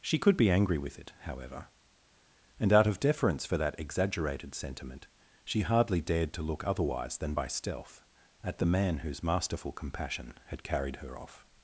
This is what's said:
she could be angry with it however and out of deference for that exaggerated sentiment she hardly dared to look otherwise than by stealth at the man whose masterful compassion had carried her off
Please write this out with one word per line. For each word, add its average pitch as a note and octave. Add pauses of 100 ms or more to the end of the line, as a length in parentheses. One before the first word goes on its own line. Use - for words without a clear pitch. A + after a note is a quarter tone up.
she -
could G3+
be A#2+
angry F2+
with C#2
it -
however C2 (920)
and G#2
out G#2
of G#2+
deference A#2
for F2
that D2+
exaggerated D2+
sentiment C2+ (380)
she -
hardly A2+
dared E2
to -
look D#2
otherwise C2+
than D2+
by C#2
stealth - (420)
at F2+
the -
man F2+
whose C#2+
masterful E2
compassion C#2+ (140)
had -
carried C#2
her B1+
off - (180)